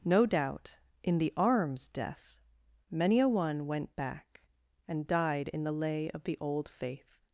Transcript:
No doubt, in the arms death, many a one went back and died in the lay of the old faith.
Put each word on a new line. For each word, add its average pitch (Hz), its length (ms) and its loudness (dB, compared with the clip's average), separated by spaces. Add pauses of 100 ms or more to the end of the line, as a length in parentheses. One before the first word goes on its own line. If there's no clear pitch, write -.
No 190 220 6
doubt, 147 520 -2 (260)
in 175 160 2
the 156 180 0
arms 180 500 0
death, - 520 -8 (500)
many 185 300 2
a 262 100 4
one 156 380 0
went 147 280 -4
back - 460 -8 (460)
and 156 180 -4
died 156 440 0
in 156 160 -4
the 156 80 -2
lay 156 400 -2
of 156 120 -12
the - 160 -4
old 147 280 -2
faith. - 520 -12 (140)